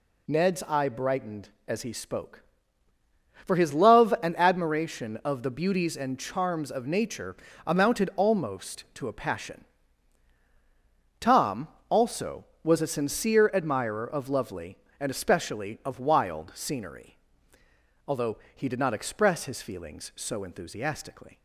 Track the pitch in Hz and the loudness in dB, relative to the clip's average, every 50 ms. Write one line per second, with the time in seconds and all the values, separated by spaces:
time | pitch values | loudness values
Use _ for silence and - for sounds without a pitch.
0 | _ _ _ _ _ - 147 156 175 190 180 - - - 151 147 143 143 117 123 | _ _ _ _ _ -2 0 4 4 2 2 0 -4 0 0 2 2 0 -2 -2
1 | 131 131 135 135 131 110 107 104 95 - _ _ _ - 117 110 - 120 110 - | 0 0 0 0 -2 -8 -12 -12 -14 -16 _ _ _ -6 -6 -6 -6 -8 -8 -10
2 | - _ - 104 - - - - _ _ _ _ _ _ _ _ _ _ _ _ | -8 _ -6 -6 -6 -8 -20 -20 _ _ _ _ _ _ _ _ _ _ _ _
3 | _ _ _ _ _ _ _ - - - 185 165 175 151 139 151 190 226 233 233 | _ _ _ _ _ _ _ -20 -4 -2 2 2 2 2 4 6 8 10 10 10
4 | 233 202 233 - - 170 165 - 175 185 185 180 175 156 156 156 165 156 - - | 8 6 4 0 0 -4 2 4 4 4 4 4 -2 -2 -2 -2 -2 -4 -6 -8
5 | 123 107 110 110 _ 147 143 127 120 135 120 135 170 190 196 185 175 165 - 131 | -8 -8 -8 -6 _ -4 -4 -2 -4 -6 -4 -2 -2 0 0 0 0 -2 -4 -6
6 | 139 131 131 127 - - - 196 185 180 170 160 151 127 127 135 117 135 170 202 | -6 -6 -6 -8 -8 -8 -4 -2 -2 -2 -2 -4 -6 -6 -6 -8 -4 -2 0 0
7 | 233 - - - 95 92 92 - - - - - - 156 170 185 196 226 247 233 | 0 -2 -4 -10 -10 -10 -12 -14 -20 -20 -20 -10 -2 0 2 4 4 4 4 2
8 | 196 - - - 196 214 226 196 143 104 95 92 - - - - - _ _ - | 0 -2 2 2 2 2 2 2 0 -4 -6 -8 -12 -14 -14 -16 -18 _ _ -8
9 | 139 110 104 - - 156 120 107 - - - - - _ _ _ _ _ _ _ | -8 -8 -8 -6 -4 -4 -4 -4 -6 -14 -16 -18 -20 _ _ _ _ _ _ _
10 | _ _ _ _ _ _ _ _ _ _ _ _ _ _ _ _ _ _ _ _ | _ _ _ _ _ _ _ _ _ _ _ _ _ _ _ _ _ _ _ _
11 | _ _ _ _ - 226 262 226 139 107 95 110 160 - - _ _ _ 175 208 | _ _ _ _ 4 6 6 6 6 4 -2 -4 -8 -10 -14 _ _ _ 2 2
12 | 240 - - - 110 78 69 - - _ _ _ _ 156 165 160 165 151 - 156 | 2 2 -2 -6 -6 -8 -8 -10 -14 _ _ _ _ 2 4 4 2 -4 -2 -4
13 | 143 139 - - - 226 220 214 214 214 208 190 160 156 139 131 123 110 107 107 | -2 -2 -4 -2 0 4 6 6 6 6 4 0 0 0 0 0 0 -2 -2 -4
14 | 117 127 - 147 123 131 139 135 123 - 98 87 85 90 98 _ _ _ _ _ | -6 -4 -6 -6 -4 -2 -2 -2 -2 -2 -8 -10 -10 -12 -14 _ _ _ _ _
15 | 139 139 127 - - - 202 170 - - 139 107 101 101 113 - _ 139 127 - | -6 -6 -6 -4 2 4 4 4 2 -6 -6 -6 -6 -8 -10 -8 _ -8 -8 -4
16 | 127 143 156 143 113 92 80 76 82 95 - - - - 156 123 101 80 67 58 | 2 4 4 4 4 2 -4 -8 -10 -12 -14 -10 -6 -6 -6 -6 -6 -10 -14 -16
17 | 60 - _ _ _ _ _ _ _ _ - _ _ _ _ _ _ _ _ _ | -20 -20 _ _ _ _ _ _ _ _ -20 _ _ _ _ _ _ _ _ _
18 | _ - 143 123 120 113 104 - - - _ - 135 131 123 120 139 131 107 101 | _ -6 -2 -2 -2 -2 -2 -6 -12 -20 _ -6 -4 -4 -2 0 0 0 0 -2
19 | - - - - 220 202 170 - - - 117 - - - 95 87 85 76 80 - | -6 -10 -2 2 4 4 4 2 -6 -10 -10 -10 -10 -10 -10 -10 -10 -12 -12 -14
20 | - - _ - - - 123 104 98 90 - - 87 82 - 98 123 156 147 - | -16 -16 _ -12 -8 -6 -6 -6 -6 -8 -10 -12 -12 -12 -10 -6 -6 -6 -6 -6
21 | - - - - - - - _ | -12 -16 -18 -20 -20 -20 -20 _